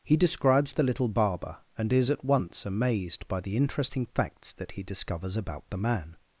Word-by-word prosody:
He 155 - +4
describes 140 -5 +4
the 150 - +2
little 125 -1 +1
barber 105 -5 -1 0.2
and 110 +2 -1
is, 130 0 +5
at 145 -2 -1
once, 135 -10 +1
amazed 100 -3 -1
by 95 - -3
the 95 +3 -6
interesting 135 -1 0
facts - - -1
that - - -10
he 95 - -8
discovers 95 0 -2
about 110 - -7
the 100 - -6
man. 95 -7 -2
115 Hz, 190 wpm, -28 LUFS, 95-135 Hz, 0.2 s, is